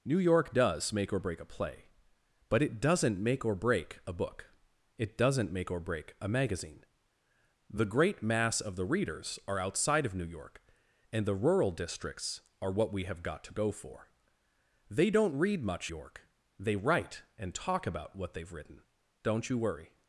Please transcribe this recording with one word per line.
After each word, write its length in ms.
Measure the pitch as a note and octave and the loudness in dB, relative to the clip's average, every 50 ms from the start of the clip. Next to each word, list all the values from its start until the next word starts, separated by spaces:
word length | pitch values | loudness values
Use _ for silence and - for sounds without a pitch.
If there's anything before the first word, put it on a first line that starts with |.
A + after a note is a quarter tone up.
| _ | _
New 140 | A2+ D3 | 2 2
York 340 | F#3+ F#3 E3+ E3 E3 D#3+ - | 4 6 6 6 6 4 4
does 440 | - B2+ B2+ G#2 D#2+ D#2 - - G#2+ | 4 4 4 4 4 0 -2 0 2
make 180 | G#2 G2 - | 0 2 2
or 80 | G#2 F#2+ | 0 0
break 220 | E2 F#2 E2 - | 0 -2 -4 -4
a 40 | D#2+ | -8
play; 380 | - - - G2+ D2+ C2 - - - _ _ _ _ _ _ _ _ _ _ _ | -14 -6 -4 -4 -4 -4 -12 -20 -20 _ _ _ _ _ _ _ _ _ _ _
but 140 | _ A2 A#2 | _ 4 4
it 180 | D3 - A#2 G#2+ | 4 2 0 0
doesn't 420 | C3 D3 F3 E3+ - B2 G#2 F2 | 2 4 4 6 4 2 2 2
make 220 | G#2 A#2 C3+ C3+ - | 2 2 2 2 2
or 100 | A2+ G#2 | 0 0
break 460 | F2 G#2+ A#2+ A#2+ F2+ D#2 - - - - | 2 2 2 2 2 0 -4 -14 -12 -10
a 60 | - F2 | -10 -4
book; 360 | E2+ - - - - - - - _ _ _ _ _ _ _ _ | -4 -4 -4 -4 -14 -20 -20 -20 _ _ _ _ _ _ _ _
it 220 | - A#2 G#2 - | -4 -4 -4 2
doesn't 340 | - A#2 C3+ C#3 C3+ G#2+ D2+ | 4 4 4 4 4 0 0
make 180 | F2+ F#2 F2+ - | 0 -4 -2 -2
or 120 | F2+ F2 | -4 -4
break 340 | E2+ F#2 E2+ D#2 - - - _ | -2 -4 -4 -4 -6 -12 -12 _
a 60 | A2 | -2
magazine. 580 | G2 A2 C3 C3+ A#2 F#2+ E2 - D#2 - - - _ _ _ _ _ _ _ _ _ _ _ _ _ _ _ _ _ | 0 2 2 2 0 0 -4 -4 -10 -14 -20 -20 _ _ _ _ _ _ _ _ _ _ _ _ _ _ _ _ _
The 220 | - G#2 A2+ G2 | 0 0 0 2
great 300 | G2+ C3 E3 G3 - - | 4 4 4 4 2 -2
mass 400 | G#2 A2 A2+ A2+ A#2 A2+ - - | 0 0 2 2 2 2 0 -2
of 160 | - G#2+ F#2 | -4 -4 -4
the 80 | F#2 F2+ | -4 0
readers 520 | F#2+ D3+ G3+ G3 - D#2 - - - - - _ | 0 0 0 0 -2 -4 -8 -8 -10 -10 -10 _
are 140 | - G2 F#2+ | -4 -2 -2
outside 460 | F#2 G2 - - - D3 D3 D#3 C#3+ | -2 -2 -2 0 0 2 2 2 0
of 100 | A2 F#2 | 0 -2
New 80 | F#2 E2+ | -4 -6
York, 400 | E2 E2+ D#2 - - _ - _ _ _ _ _ _ _ _ _ _ | -6 -8 -12 -14 -16 _ -20 _ _ _ _ _ _ _ _ _ _
and 140 | - A2 G#2 | -2 0 0
the 160 | G2+ G2+ F#2+ | 0 0 2
rural 300 | G#2 D#3 F#3+ F#3+ C#3 G2 | 4 4 4 4 2 2
districts 680 | F2 E2+ F2 - - - - D2 C#2 - - - - - _ _ _ _ | 0 -2 -6 -6 -6 -8 -8 -10 -8 -8 -8 -8 -8 -10 _ _ _ _
are 100 | F#2+ G2 | -4 -2
what 220 | F#2+ G2+ A2 - G2+ | 2 2 2 2 0
we 100 | G2 F2+ | -4 -4
have 180 | F2 F#2+ E2+ | -4 -6 -6
got 220 | E2+ F2+ D2+ - - | -6 -8 -8 -8 -12
to 100 | - - | -10 -4
go 180 | G#2+ G#2+ G#2+ | -2 -2 -2
for. 380 | G2 - - - A#1 - - _ _ _ _ _ _ _ _ _ _ _ _ _ _ _ _ _ | -2 -4 -12 -16 -16 -16 -20 _ _ _ _ _ _ _ _ _ _ _ _ _ _ _ _ _
They 200 | G2+ B2 F3 A3 | 2 2 2 4
don't 280 | F#3 G#3+ A3 F#3+ C#3 | 4 4 2 2 2
read 260 | C3+ E3+ G#3 G#3 F3 B2 | 0 0 0 0 0 -2
much 280 | G2 F2 E2+ - | -4 -4 -4 -6
York; 400 | - E2 D#2 C2 - _ - - _ _ _ _ _ _ - | -8 -10 -10 -12 -14 _ -20 -20 _ _ _ _ _ _ -6
they 160 | G2 A2 G#2 | -2 -2 -2
write, 480 | G2 F#2+ C3+ E3+ D3 F#2+ - - - - _ _ - | 0 2 0 0 0 -2 -6 -14 -18 -18 _ _ -10
and 160 | F#2+ F#2 - | -10 -8 -8
talk 320 | - - - F#3 F3+ - | -6 -2 -2 -2 0 -2
about 300 | G#2+ E2+ E2+ D2+ - - | -4 -4 -4 -8 -10 -8
what 180 | F#2+ F#2 E2+ - | -8 -8 -8 -8
they've 180 | - E2 E2 | -10 -12 -10
written. 300 | F2 D2+ D2+ - D2 - _ _ _ _ _ _ _ _ | -12 -14 -14 -16 -20 -20 _ _ _ _ _ _ _ _
Don't 280 | - A2+ G#2+ A2 A2+ - | -2 0 0 0 0 0
you 60 | C3 | -2
worry." 380 | A#2 A2+ G#2 E2 D2 E2 - _ _ _ | 0 0 0 -2 -4 -10 -20 _ _ _